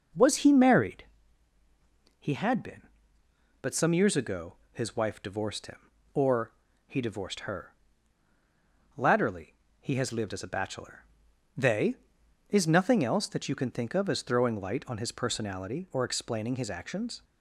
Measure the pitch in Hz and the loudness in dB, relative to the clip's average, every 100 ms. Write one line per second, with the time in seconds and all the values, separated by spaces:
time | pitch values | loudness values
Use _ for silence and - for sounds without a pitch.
0 | _ 160 262 - 285 285 254 202 95 - | _ 4 4 6 6 8 8 6 4 -6
1 | - _ _ _ _ _ _ _ _ _ | -20 _ _ _ _ _ _ _ _ _
2 | _ _ - 131 190 233 - - - _ | _ _ -6 -2 -2 -2 -4 -16 -20 _
3 | _ _ _ _ _ _ 127 - 165 170 | _ _ _ _ _ _ -6 0 2 4
4 | 202 151 107 90 82 - _ - 113 - | 4 2 -2 -8 -8 -18 _ -6 -4 -2
5 | 110 - 104 101 107 - - - _ _ | -2 -2 -8 -4 -4 -6 -14 -18 _ _
6 | _ 151 135 120 113 _ _ _ _ 139 | _ 0 2 0 -2 _ _ _ _ -4
7 | 117 101 92 - - 92 - _ _ _ | -4 -6 -10 -10 -8 -10 -12 _ _ _
8 | _ _ _ _ _ _ _ _ _ - | _ _ _ _ _ _ _ _ _ 0
9 | 131 214 139 87 80 _ _ _ - 131 | 2 4 2 -2 -16 _ _ _ -4 -2
10 | 131 113 107 98 95 95 95 - 85 - | -2 -4 -4 -6 -6 -4 -4 -8 -16 -20
11 | _ _ _ _ _ - 123 107 180 254 | _ _ _ _ _ 0 0 2 -2 -4
12 | _ _ _ _ _ 208 160 165 185 240 | _ _ _ _ _ 2 4 4 4 2
13 | 117 180 - - - 139 127 - 117 180 | 4 0 -2 -6 -4 -4 -4 -4 -4 -2
14 | 196 123 - 123 123 107 92 123 - 107 | -2 -4 0 2 2 0 -4 -6 -6 -6
15 | 113 - 117 - 104 92 95 143 190 131 | -6 -4 -4 -4 -6 -6 -6 -8 -6 -4
16 | 123 - - 113 110 127 113 87 - 185 | -2 -4 -4 -4 -2 -4 -4 -6 -8 -6
17 | 240 - _ _ | -6 -10 _ _